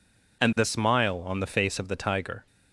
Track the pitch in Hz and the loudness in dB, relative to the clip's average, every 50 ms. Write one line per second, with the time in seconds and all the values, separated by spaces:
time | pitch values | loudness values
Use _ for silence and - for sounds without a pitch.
0 | _ _ _ _ _ _ _ _ 123 117 110 113 110 - - 117 107 110 120 123 | _ _ _ _ _ _ _ _ 2 2 4 2 0 0 0 0 2 4 4 4
1 | 117 104 92 87 87 92 95 95 95 - - 104 98 98 - - 95 92 98 - | 2 0 0 -4 -4 -4 -2 -2 -4 0 0 0 0 0 -2 -4 -6 -6 -6 -4
2 | - 107 98 95 90 - 85 - - _ _ _ _ _ | -2 -2 -2 -2 -4 -6 -12 -14 -16 _ _ _ _ _